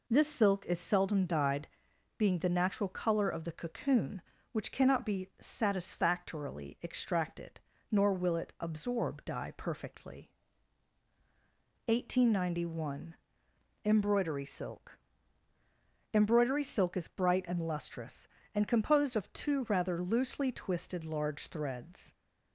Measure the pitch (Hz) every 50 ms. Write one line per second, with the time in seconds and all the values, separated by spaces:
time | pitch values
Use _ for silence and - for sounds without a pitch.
0 | _ _ 226 277 302 - - - 220 202 196 196 - - 180 - - - 214 190
1 | 190 185 208 196 185 165 180 156 143 139 139 143 151 - _ _ _ _ _ _
2 | _ _ _ _ 214 196 185 165 - 175 175 175 180 190 - - 208 185 - -
3 | - 226 214 214 202 190 - 165 156 165 - - - 165 - - - 277 269 226
4 | 147 139 - 180 _ _ _ _ _ _ - 220 - - - - 269 254 269 -
5 | - 214 202 185 185 - _ - - - - - 233 202 190 190 170 - - -
6 | 190 170 180 - - - - 151 147 131 135 147 143 139 - _ - 170 - -
7 | - - 185 170 156 - - - - - _ - _ _ _ _ _ _ - 202
8 | 202 202 190 180 180 180 165 170 - - _ _ - 170 156 151 - 247 247 240
9 | 175 131 139 147 _ - 143 123 135 143 - - - 175 151 - - 127 _ -
10 | - - - 139 156 _ _ _ _ _ _ _ _ _ _ _ _ _ _ _
11 | _ _ _ _ _ _ _ _ _ _ _ _ _ _ _ _ _ - 226 247
12 | 240 - - 254 247 233 214 196 180 180 170 175 170 170 160 165 156 147 139 143
13 | 151 165 165 _ _ _ _ _ _ _ _ _ _ _ _ _ _ 208 214 214
14 | 196 208 208 202 180 165 147 139 139 - - - 131 120 113 - _ - - _
15 | _ _ _ _ _ _ _ _ _ _ _ _ _ _ _ _ _ _ _ _
16 | _ _ - 214 214 202 226 233 240 240 269 294 285 - - - 185 175 - 185
17 | 170 - _ - 185 180 180 190 180 - 180 175 165 160 156 147 - - - 131
18 | 113 - - - - _ _ _ _ _ _ 208 208 - 240 226 208 - 302 294
19 | 294 262 - 208 - - _ - - 294 285 277 247 - 208 185 175 185 175 170
20 | 180 180 220 240 262 - - - 277 262 247 - - - 180 165 - - - 175
21 | 160 160 156 151 151 151 151 - - - - 151 151 139 127 123 - 160 180 -
22 | - - _ _ _ _ _ _ _ _